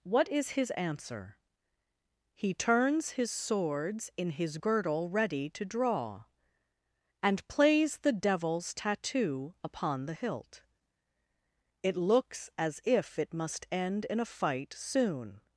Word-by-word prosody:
What 250 - +3
is 285 -1 0
his 270 -2 0
answer? 120 - -6 1.0
He 200 -3 -2
turns 260 - +4
his 245 -3 -1
swords 190 0 -2
in 175 -1 -2
his 160 0 -3
girdle 175 -4 +1
ready 175 -9 0
to 210 - -7
draw, 190 - -1 1.0
and 200 0 +2
plays 305 0 +5
the 290 - +3
devil's 175 -4 0
tattoo 200 - -2
upon 150 -4 -3
the 165 - -6
hilt: 245 - -6 1.2
it 190 -1 +1
looks 220 +9 +2
as 160 -2 -1
if 245 -8 +2
it 155 +1 -2
must 160 -2 -4
end 185 +3 -1
in 225 - -1
a 235 - 0
fight 140 - -2
soon. 130 - -1
185 Hz, 125 wpm, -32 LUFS, 155-235 Hz, 1.2 s, plays